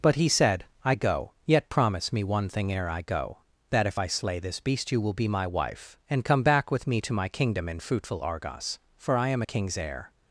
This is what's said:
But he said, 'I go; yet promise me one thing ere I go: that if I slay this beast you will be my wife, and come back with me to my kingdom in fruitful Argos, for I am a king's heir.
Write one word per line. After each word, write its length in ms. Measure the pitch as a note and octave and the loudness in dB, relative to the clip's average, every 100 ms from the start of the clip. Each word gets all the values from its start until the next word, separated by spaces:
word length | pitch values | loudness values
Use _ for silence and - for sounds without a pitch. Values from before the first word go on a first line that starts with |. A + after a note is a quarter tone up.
But 140 | D#3+ | 4
he 140 | C#3 D#3+ | 4 2
said, 360 | - B2+ F#2 - _ | 6 4 4 -6 _
'I 120 | C3 | 0
go; 360 | B2 G#2 D2+ - _ | 2 2 0 -4 _
yet 240 | - D#3 - | 2 2 4
promise 420 | - A2+ F#2 - | 2 2 0 -2
me 120 | A2+ | -2
one 260 | G2 G#2 G2 | 0 0 0
thing 240 | G#2+ G2 | -2 -2
ere 160 | F#2+ F2 | -2 -2
I 140 | E2 | -4
go: 400 | E2 E2+ C2 - _ _ _ | -2 -4 -4 -10 _ _ _
that 160 | A#2+ | 0
if 140 | G2+ - | 2 0
I 100 | F#2 | -4
slay 320 | - G2+ F2 | -2 -2 -4
this 220 | F2+ - | -6 -4
beast 300 | - C3+ - | -4 -4 0
you 100 | B2 | 0
will 100 | G#2 | 0
be 160 | G2+ A2 | -2 0
my 180 | G2+ F#2 | 0 0
wife, 520 | F2 B1+ - - - _ | -2 -2 -6 -18 -20 _
and 140 | C#3 | -2
come 180 | A#2+ C#3 | 2 4
back 300 | B2 D3 - | 6 4 2
with 160 | C3 - | -2 0
me 140 | A2+ | -2
to 100 | - | 0
my 160 | G#2+ F#2 | -2 -2
kingdom 400 | - C3 F#2+ E2+ | 0 0 0 -4
in 120 | E2 | -8
fruitful 420 | - A#2 - F2+ | -2 -4 -2 -6
Argos, 580 | D2+ E2 D#2+ - - - _ _ | -4 -6 -8 -8 -10 -10 _ _
for 220 | - B2 | 0 0
I 100 | C3 | 2
am 140 | C3 | 0
a 120 | A2 | -2
king's 240 | A2+ F#2+ | -2 -2
heir. 380 | F#2 D#2 C2 - _ _ | -4 -6 -8 -12 _ _